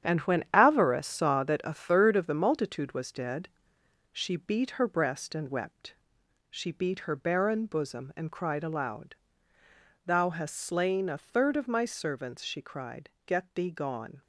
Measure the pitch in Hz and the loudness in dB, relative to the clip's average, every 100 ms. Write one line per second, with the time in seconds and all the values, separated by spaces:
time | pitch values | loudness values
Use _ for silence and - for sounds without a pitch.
0 | - 170 - 175 - 196 262 302 147 123 | 2 0 2 0 4 8 8 8 4 2
1 | - - 156 139 135 151 - 156 - 180 | -2 0 2 2 2 0 -2 -10 4 6
2 | 214 202 175 147 196 302 214 - 139 139 | 8 4 0 2 2 2 -2 -4 -4 -4
3 | 127 - 123 139 185 _ _ _ _ _ | -6 -6 -6 -6 -8 _ _ _ _ _
4 | _ - - 175 - 214 254 - 240 170 | _ -8 -4 -4 -2 -2 -2 0 0 2
5 | 143 147 - 156 143 131 - _ - _ | 0 -2 -8 -8 -4 -6 -6 _ -20 _
6 | _ _ _ _ _ - 180 - 180 185 | _ _ _ _ _ -8 -8 -2 -2 -2
7 | - 143 170 180 202 220 220 156 143 120 | -4 -2 0 2 2 0 -2 -4 -4 -8
8 | 135 - 160 - 170 147 160 160 127 107 | -12 -8 -8 -4 -4 -4 -4 -4 -4 -6
9 | - - _ _ _ _ _ - _ _ | -14 -20 _ _ _ _ _ -20 _ _
10 | - 175 175 165 151 - - 175 185 190 | 0 2 2 -2 -8 -8 -4 0 2 2
11 | 185 139 - 240 277 294 254 233 233 - | -2 -6 -2 0 2 0 -2 -2 -2 -4
12 | 160 135 127 127 - - - 143 123 123 | -4 -4 -8 -8 -10 -10 -10 -12 -10 -12
13 | 147 _ - 180 180 - 180 160 143 120 | -16 _ -2 -2 -2 -6 -4 -4 -4 -4
14 | 117 139 | -8 -14